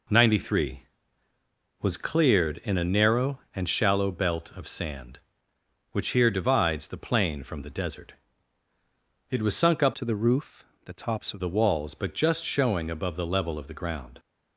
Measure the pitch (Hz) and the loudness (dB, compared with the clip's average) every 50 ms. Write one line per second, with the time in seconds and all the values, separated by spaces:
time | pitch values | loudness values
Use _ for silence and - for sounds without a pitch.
0 | _ _ 104 117 120 113 107 98 - - 107 92 76 67 65 65 _ _ _ _ | _ _ 6 6 6 6 4 2 2 0 0 0 0 -2 -6 -12 _ _ _ _
1 | _ _ _ _ _ _ _ _ _ _ _ _ _ _ _ _ - 98 85 - | _ _ _ _ _ _ _ _ _ _ _ _ _ _ _ _ -2 -2 -2 -2
2 | - - - 165 160 135 107 92 82 78 73 - - 113 98 90 85 87 95 104 | -6 -2 0 4 4 6 6 6 4 2 -2 -4 -4 -2 0 0 0 2 2 4
3 | 107 110 113 120 127 139 139 - _ _ _ 98 95 - - - 110 101 98 101 | 4 4 4 2 0 -2 -4 -8 _ _ _ -4 -2 -2 0 2 2 2 2 2
4 | 98 98 90 85 95 87 85 85 - - - 87 78 - - - 87 78 71 67 | 0 -2 -2 0 0 0 0 -2 -6 -10 -14 -12 -10 -10 -8 -6 -6 -6 -6 -10
5 | 65 62 64 - _ _ _ _ _ _ _ _ _ _ _ _ _ _ _ 104 | -12 -16 -18 -20 _ _ _ _ _ _ _ _ _ _ _ _ _ _ _ -6
6 | 95 - - 127 123 117 95 95 85 123 135 117 92 82 80 73 - - - 90 | -4 -2 0 2 2 2 2 0 0 0 2 2 2 0 0 -2 -6 -10 -10 -12
7 | - - 127 113 98 82 76 71 67 - - 73 71 76 - - 90 82 - - | -6 -2 0 0 0 0 -2 -6 -8 -8 -8 -8 -8 -8 -6 -4 -4 -4 -6 -8
8 | - - - _ _ _ _ _ _ _ _ _ _ _ _ _ _ _ _ _ | -14 -20 -20 _ _ _ _ _ _ _ _ _ _ _ _ _ _ _ _ _
9 | _ _ _ _ _ _ 131 113 107 107 - - - 170 165 - 147 135 - - | _ _ _ _ _ _ -4 0 0 2 2 4 4 4 4 4 2 0 0 -2
10 | 123 117 110 101 113 117 123 143 - - - - - _ _ _ _ - - - | -4 -4 -2 2 4 2 2 2 0 -8 -20 -20 -20 _ _ _ _ -16 -16 -8
11 | - - 113 107 - - - 95 90 87 90 107 113 104 85 76 73 78 - _ | -6 -4 -4 -4 -6 -8 -6 -4 -4 -2 2 2 2 2 2 0 -2 -6 -6 _
12 | 101 90 - - 151 160 160 - - - - - 135 120 101 87 80 80 82 78 | -8 -6 -2 0 0 0 0 0 -2 -2 0 2 2 2 0 0 -2 -4 -4 -4
13 | 95 90 80 82 87 82 90 95 87 82 78 76 71 73 78 - 90 85 82 73 | -4 -4 -2 -2 -2 0 0 0 0 -2 -4 -6 -8 -10 -10 -6 -4 -4 -4 -6
14 | 64 62 64 - _ _ _ _ _ _ _ | -8 -14 -18 -20 _ _ _ _ _ _ _